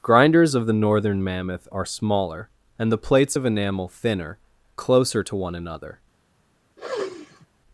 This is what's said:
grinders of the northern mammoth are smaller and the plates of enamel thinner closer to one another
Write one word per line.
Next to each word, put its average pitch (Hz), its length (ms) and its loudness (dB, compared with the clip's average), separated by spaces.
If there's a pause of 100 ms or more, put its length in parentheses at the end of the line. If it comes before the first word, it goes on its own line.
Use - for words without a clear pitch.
grinders 151 520 6
of 117 100 0
the 113 80 0
northern 104 500 2
mammoth 92 480 -6
are 95 140 -6
smaller 98 640 -4 (300)
and 113 120 0
the 110 60 2
plates 139 400 2
of 135 100 -4
enamel 98 440 -2
thinner 95 500 -6 (360)
closer 127 480 0
to - 120 -8
one 90 200 -6
another 82 460 -14 (1700)